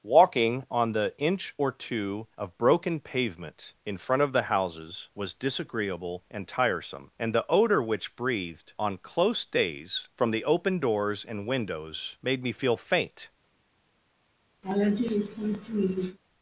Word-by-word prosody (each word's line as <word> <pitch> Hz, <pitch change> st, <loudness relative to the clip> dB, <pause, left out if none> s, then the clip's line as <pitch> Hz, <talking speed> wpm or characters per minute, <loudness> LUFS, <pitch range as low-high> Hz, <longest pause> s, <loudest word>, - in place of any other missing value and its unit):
Walking 130 Hz, -7 st, +6 dB
on 120 Hz, -2 st, +2 dB
the 105 Hz, -1 st, +1 dB
inch 175 Hz, +6 st, 0 dB
or 140 Hz, -2 st, +2 dB
two 105 Hz, -3 st, -5 dB
of 95 Hz, -4 st, -9 dB
broken 170 Hz, +6 st, +4 dB
pavement 115 Hz, -, -4 dB
in 100 Hz, -3 st, -6 dB
front 130 Hz, +9 st, +3 dB
of 145 Hz, -2 st, +1 dB
the -, -, +4 dB
houses 85 Hz, -1 st, -2 dB
was 100 Hz, -3 st, -5 dB
disagreeable 95 Hz, -9 st, -3 dB
and 100 Hz, -4 st, -8 dB
tiresome, -, -, -1 dB
and 115 Hz, -1 st, -1 dB
the 115 Hz, -, +3 dB
odor 215 Hz, -, +5 dB
which 110 Hz, -4 st, -3 dB
breathed 95 Hz, -10 st, -3 dB
on 105 Hz, -3 st, -1 dB
close 180 Hz, -, +1 dB
days -, -, 0 dB
from 115 Hz, -, +2 dB
the 110 Hz, 0 st, 0 dB
open 180 Hz, +4 st, +2 dB
doors 105 Hz, -5 st, 0 dB
and 105 Hz, -3 st, -8 dB
windows 95 Hz, -11 st, -4 dB
made 130 Hz, 0 st, +1 dB
me 125 Hz, -1 st, -1 dB
feel 115 Hz, +1 st, +1 dB
faint. -, -, -1 dB
115 Hz, 130 wpm, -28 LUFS, 100-135 Hz, -, Walking